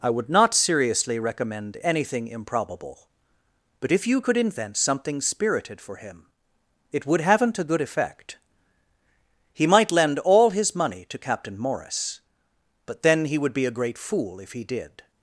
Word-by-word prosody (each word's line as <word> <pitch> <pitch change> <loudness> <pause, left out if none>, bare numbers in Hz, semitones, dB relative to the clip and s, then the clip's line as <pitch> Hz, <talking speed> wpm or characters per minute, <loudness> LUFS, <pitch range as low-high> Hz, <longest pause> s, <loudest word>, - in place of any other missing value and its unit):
I 125 - -1
would 120 +1 -3
not 220 +6 +6
seriously 125 - +3
recommend 110 -2 -6
anything 145 -8 -2
improbable, 115 -2 -8 0.7
but 130 - -5
if 195 +6 +2
you 260 +2 +2
could 245 -1 0
invent 120 - -2
something 140 +1 0
spirited 215 +9 -2
for - - -14
him, - - -18 0.7
it 145 -1 -4
would 165 +4 +1
haven't 215 +4 +3
a 180 - -2
good 165 0 -1
effect. 140 - -5 1.1
He 155 - +1
might 205 +2 +6
lend 160 -4 +3
all 215 +6 +7
his 205 -1 0
money 125 - -3
to - - -10
Captain 100 -2 -6
Morris, 135 +3 -5 0.7
but - - -12
then 160 -1 +5
he 155 +1 -2
would 145 -2 -2
be 135 -2 -1
a 125 - -1
great 120 0 -5
fool 90 - -5
if 95 -1 -16
he 120 - -9
did. - - -9
150 Hz, 165 wpm, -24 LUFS, 120-185 Hz, 1.1 s, all